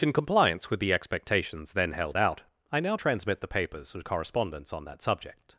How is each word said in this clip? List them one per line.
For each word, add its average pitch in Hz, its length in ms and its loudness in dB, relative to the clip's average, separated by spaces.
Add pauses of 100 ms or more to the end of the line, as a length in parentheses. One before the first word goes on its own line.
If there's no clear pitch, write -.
In 151 120 2
compliance 147 580 2
with 104 80 0
the 95 140 4
expectations 87 800 -2
then 90 180 2
held 78 260 -2
out, 95 280 2 (280)
I 143 80 0
now 185 160 0
transmit 117 480 0
the - 60 -6
papers - 500 -4
and 87 80 -8
correspondence 82 720 -4
on 78 120 -8
that 71 160 -14
subject. - 580 -4